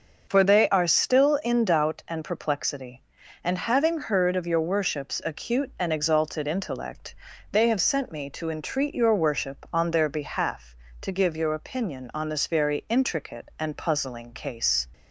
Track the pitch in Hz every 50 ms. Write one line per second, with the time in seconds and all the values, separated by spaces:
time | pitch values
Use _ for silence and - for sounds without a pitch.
0 | _ - - _ _ _ - 196 190 185 202 214 226 - - 185 175 170 - -
1 | - - 254 262 277 294 302 - - 240 240 240 226 185 170 156 151 156 156 -
2 | _ - 170 160 156 - 170 - - - 143 - - - - 131 131 123 127 -
3 | _ _ _ _ - - - - - 175 185 175 - - 233 277 285 330 339 311
4 | 262 - 220 185 180 180 180 185 170 175 170 165 160 170 190 202 185 - - 147
5 | 135 - - - - 165 156 - - - 233 262 285 240 - - 185 165 160 151
6 | 147 165 160 151 156 - - 160 143 147 170 196 185 - 135 123 127 123 123 -
7 | - - - - - - - - - - - 214 226 233 226 190 - - - 269
8 | 254 - - 151 139 139 - - 170 160 160 156 151 - - 262 285 294 - 240
9 | 233 226 220 190 160 151 147 - - 135 139 - - - - 165 170 170 160 165
10 | 156 147 139 156 143 - - - 170 131 - - - - - - - - - -
11 | - 196 185 185 190 175 156 156 160 156 151 156 - - - 254 233 180 139 131
12 | 127 - - 156 156 156 156 147 - - 170 156 147 147 147 143 - _ 226 262
13 | 254 - - 151 - - 123 117 - - - - 156 156 151 - - 170 151 147
14 | - 131 123 120 120 120 117 - - 143 120 117 - - - - - - - _
15 | - _